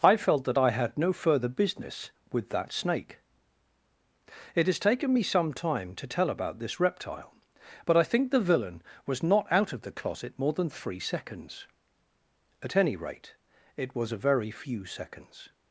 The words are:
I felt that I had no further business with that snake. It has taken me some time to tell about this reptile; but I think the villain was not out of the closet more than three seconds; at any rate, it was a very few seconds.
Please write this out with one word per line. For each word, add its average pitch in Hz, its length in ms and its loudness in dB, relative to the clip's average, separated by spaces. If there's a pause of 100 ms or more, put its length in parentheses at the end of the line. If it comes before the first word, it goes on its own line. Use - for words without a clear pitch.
I 202 140 8
felt 143 280 0
that 127 120 2
I 131 140 6
had 117 280 -2
no 175 140 2
further 131 380 2
business - 640 -4 (200)
with 117 180 -2
that 95 220 -4
snake. - 480 -4 (1400)
It 165 120 4
has 170 120 0
taken 254 340 2
me 247 120 4
some 165 280 2
time 110 440 -4
to - 100 -10
tell 170 240 0
about 92 300 -4
this 117 180 -6
reptile; - 560 -2 (520)
but 165 100 6
I 165 60 8
think 254 280 2
the 226 160 4
villain 104 360 2 (240)
was 135 160 -2
not 190 280 4
out 202 220 2
of 113 80 -8
the 98 100 -10
closet - 460 -6
more 143 160 0
than 175 160 0
three 92 300 -6
seconds; - 680 -8 (920)
at 131 160 -2
any 170 180 4
rate, 78 420 -10 (380)
it 135 200 -6
was 117 180 -2
a 104 80 -4
very 123 300 2
few 107 340 -8
seconds. - 640 -14 (220)